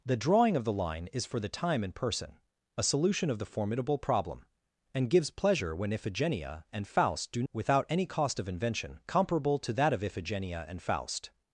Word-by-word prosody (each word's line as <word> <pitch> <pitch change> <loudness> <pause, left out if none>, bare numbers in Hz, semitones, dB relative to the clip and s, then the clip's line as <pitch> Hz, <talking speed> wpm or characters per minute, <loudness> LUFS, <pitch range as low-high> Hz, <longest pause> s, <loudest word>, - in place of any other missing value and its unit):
The 130 - +1
drawing 210 - +6
of 130 - -2
the 115 0 0
line 85 -3 -4
is 125 - -2
for 120 - -3
the 105 -2 -4
time 165 - 0
and 95 -2 -6
person, - - -3 0.4
a - - -2
solution 180 +4 +3
of 125 - -1
the 105 - -5
formidable 115 +8 -1
problem, - - -1 0.5
and 130 -3 0
gives 175 -6 +6
pleasure 170 - +1
when 105 +4 -2
Iphigenia 90 -6 -3
and 100 -1 -5
Faust - - +1
do 120 - -2
without 135 +5 +3
any 180 +4 +2
cost 150 -6 0
of 100 - -7
invention 90 -6 -3
comparable 165 -6 +2
to - - -4
that 150 +3 +4
of - - -1
Iphigenia 95 -3 -4
and 90 +1 -10
Faust. - - -3
115 Hz, 190 wpm, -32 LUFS, 95-150 Hz, 0.5 s, drawing